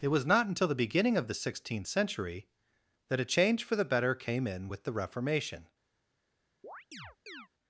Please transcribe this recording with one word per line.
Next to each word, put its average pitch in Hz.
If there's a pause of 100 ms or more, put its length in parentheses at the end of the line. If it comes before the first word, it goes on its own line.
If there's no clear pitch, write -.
It 139
was 139
not 214
until 190
the 147
beginning 165
of 156
the 107
sixteenth -
century 110 (640)
that 131
a 123
change 214
for 226
the 202
better 127
came 120
in 95
with 98
the 127
Reformation. 120 (2000)